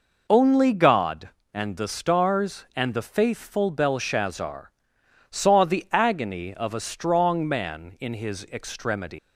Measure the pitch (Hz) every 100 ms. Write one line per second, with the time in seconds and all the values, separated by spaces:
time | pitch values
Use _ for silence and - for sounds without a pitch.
0 | _ _ _ 220 262 269 262 196 160 110
1 | 82 78 - _ _ 101 104 90 107 -
2 | - 175 180 196 196 - - - 127 113
3 | - - 233 220 - 208 202 151 147 131
4 | - 120 98 90 80 71 - _ _ _
5 | _ _ _ - 208 202 175 185 - 190
6 | 233 180 107 90 87 98 110 113 - -
7 | 170 170 175 170 156 135 87 80 85 95
8 | 131 110 110 95 - - - - 117 104
9 | 87 78 _